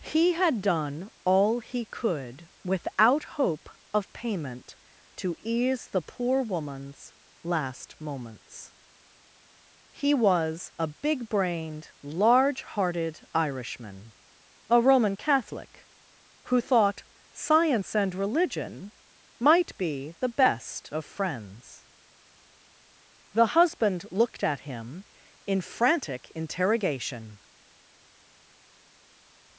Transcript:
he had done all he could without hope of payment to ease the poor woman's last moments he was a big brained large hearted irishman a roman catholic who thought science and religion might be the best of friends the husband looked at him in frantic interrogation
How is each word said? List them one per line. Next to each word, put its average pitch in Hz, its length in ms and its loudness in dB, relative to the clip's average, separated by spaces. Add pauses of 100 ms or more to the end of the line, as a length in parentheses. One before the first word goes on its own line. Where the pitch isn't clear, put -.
he 339 320 2
had 311 280 0
done 165 480 -2 (160)
all 202 340 4
he 233 260 -4
could 147 640 -4 (160)
without 214 720 2
hope 185 340 0 (240)
of 208 200 0
payment 151 640 -6 (420)
to 175 200 -2
ease 240 520 -2
the 180 120 0
poor 254 400 -2
woman's 143 720 -6 (300)
last 156 560 -4
moments 131 760 -10 (1160)
he 285 240 2
was 175 640 2
a 165 80 0
big 254 400 -4
brained 165 600 -4 (120)
large 233 600 2
hearted 175 600 -4 (140)
irishman 120 760 -4 (560)
a 240 100 6
roman 233 380 4
catholic 214 720 -4 (540)
who 247 180 2
thought 214 420 2 (300)
science 302 600 2
and 196 220 2
religion 196 760 -2 (440)
might 330 380 4
be 151 460 -4
the 254 80 0
best - 640 0
of 156 100 -4
friends 117 840 -8 (1500)
the 220 140 6
husband 214 600 2
looked 208 340 0
at 151 180 -2
him 131 420 -10 (420)
in 196 140 2
frantic 240 760 -2
interrogation 156 1040 -2 (2250)